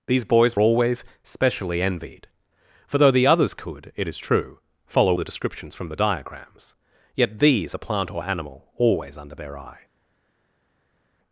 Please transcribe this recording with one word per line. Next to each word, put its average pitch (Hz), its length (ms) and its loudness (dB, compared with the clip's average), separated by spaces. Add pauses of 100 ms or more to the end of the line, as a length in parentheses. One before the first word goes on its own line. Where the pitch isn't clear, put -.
These 127 180 0
boys 117 340 4
always 120 440 2 (200)
specially 90 580 -2
envied, 82 460 -6 (580)
for - 120 -4
though 139 140 6
the 127 160 4
others 156 260 4
could, 73 420 -12
it 95 120 -2
is 80 100 -8
true, - 420 -2 (260)
follow 95 300 2
the 85 100 -4
descriptions - 500 -8
from 90 140 -8
the 78 60 -8
diagrams, 80 800 -6 (400)
yet 107 240 0
these 117 340 4
the - 60 -8
plant 98 320 -2
or 85 140 -6
animal 80 500 -6
always 90 420 0
under 73 180 -14
their 71 220 -10
eye. 67 220 -16 (1500)